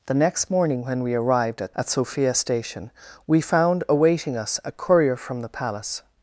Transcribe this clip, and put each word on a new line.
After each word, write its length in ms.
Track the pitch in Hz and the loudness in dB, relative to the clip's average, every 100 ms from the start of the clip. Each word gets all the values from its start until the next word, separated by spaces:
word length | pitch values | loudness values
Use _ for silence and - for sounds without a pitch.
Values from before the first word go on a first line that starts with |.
| - | 0
The 60 | |
next 360 | 135 160 - - | 2 2 0 -2
morning, 340 | 185 170 127 | 0 0 0
when 200 | 123 127 | -4 -4
we 100 | 123 | -2
arrived 480 | 120 120 123 113 117 | 0 2 2 0 -4
at 140 | 95 - | -8 -6
at 140 | 123 | -4
Sofia 440 | - 123 - 131 | -2 -2 0 0
station, 580 | 120 - 117 110 104 98 _ - - - | 0 -2 -4 -4 -12 -14 _ -20 -18 2
we 140 | 160 | 2
found 440 | - 165 170 180 - | 4 2 4 2 2
awaiting 480 | 147 160 170 - 120 | 4 4 2 -2 -6
us 220 | 107 - | -4 -6
a 80 | 143 | -8
courier 440 | - - 175 143 123 | -10 4 4 4 0
from 260 | - 123 | -6 -8
the 80 | 117 | -8
Palace. 540 | - 123 104 - - _ _ | -6 -6 -6 -8 -12 _ _